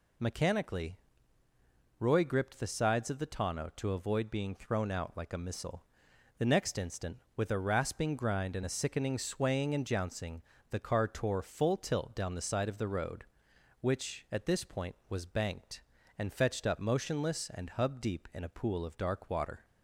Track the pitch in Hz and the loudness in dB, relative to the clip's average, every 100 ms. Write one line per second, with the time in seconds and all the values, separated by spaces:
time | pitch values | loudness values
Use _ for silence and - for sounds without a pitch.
0 | _ _ 113 - 160 214 - 92 82 90 | _ _ -4 2 2 2 -2 -4 -4 -8
1 | _ _ _ _ _ _ _ _ _ _ | _ _ _ _ _ _ _ _ _ _
2 | 117 165 156 131 131 - 104 - 110 113 | 4 4 4 0 0 -6 -6 2 4 4
3 | - 135 151 - 98 82 78 - 101 95 | 0 -4 -6 -2 0 0 -6 -2 0 0
4 | 104 107 110 107 98 95 - 110 107 92 | 2 0 0 -2 -4 -6 -2 0 2 0
5 | 82 - 85 87 87 90 87 - _ _ | -2 -6 -6 -4 -4 -6 -8 -10 _ _
6 | _ - _ _ 117 160 - - 87 - | _ -20 _ _ 4 6 4 -4 -4 -4
7 | 85 107 _ - 107 101 95 110 135 - | -8 -8 _ -4 0 2 4 4 2 -2
8 | 156 143 117 98 95 95 92 - 143 143 | -2 0 2 2 0 -2 -4 -2 0 0
9 | 135 127 - - 135 135 143 147 131 110 | 0 0 -4 0 2 4 2 0 2 0
10 | 90 - 85 82 - - _ 104 - 117 | 0 -4 -8 -8 -12 -20 _ -6 2 2
11 | 110 - 110 95 - - 156 190 - 104 | 2 0 0 -2 -4 2 2 2 2 0
12 | - - 92 90 - 101 104 104 107 98 | 0 -4 -2 -2 -2 0 0 -2 -2 0
13 | 82 82 - _ _ _ _ _ 123 131 | -2 -6 -14 _ _ _ _ _ 0 2
14 | - - - 107 - 185 - - 87 - | -2 -10 -6 -4 0 0 0 -4 -6 -8
15 | _ 95 87 110 107 90 - - _ _ | _ -6 -2 0 0 -2 -12 -18 _ _
16 | - - 101 - 127 - 107 90 101 127 | -18 -4 -4 2 2 2 0 0 2 0
17 | - 151 156 156 - - 87 - 131 131 | 0 -2 -2 -2 -6 -8 -6 0 0 0
18 | 117 85 - - 85 - 117 90 82 - | -2 -2 -6 -8 -8 -2 -2 0 -2 -2
19 | 90 98 - 87 73 - _ _ | -2 -2 -2 -2 -2 -6 _ _